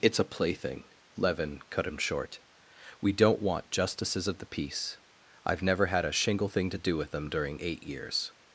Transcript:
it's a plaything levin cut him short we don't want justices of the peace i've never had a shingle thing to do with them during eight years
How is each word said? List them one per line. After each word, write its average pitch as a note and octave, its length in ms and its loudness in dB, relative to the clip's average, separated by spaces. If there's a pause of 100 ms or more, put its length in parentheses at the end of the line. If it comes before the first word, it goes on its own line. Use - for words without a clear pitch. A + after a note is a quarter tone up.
it's - 180 4
a G#2 40 4
plaything - 600 -2 (300)
levin D#2+ 440 0 (100)
cut - 160 0
him D#2 120 -6
short - 420 -4 (600)
we G2+ 120 4
don't G#2+ 300 6
want F2+ 300 0
justices F#2+ 560 0
of F#2 120 -2
the - 60 -10
peace - 520 -6 (480)
i've F2 160 0
never F#2 260 4
had F2+ 180 0
a D2 60 -2
shingle G2+ 380 0
thing F#2 220 0
to F2+ 80 -4
do E2+ 180 0
with D2 160 -4
them D2+ 180 -4
during D2 320 -4
eight E2+ 260 -6
years - 480 -6 (220)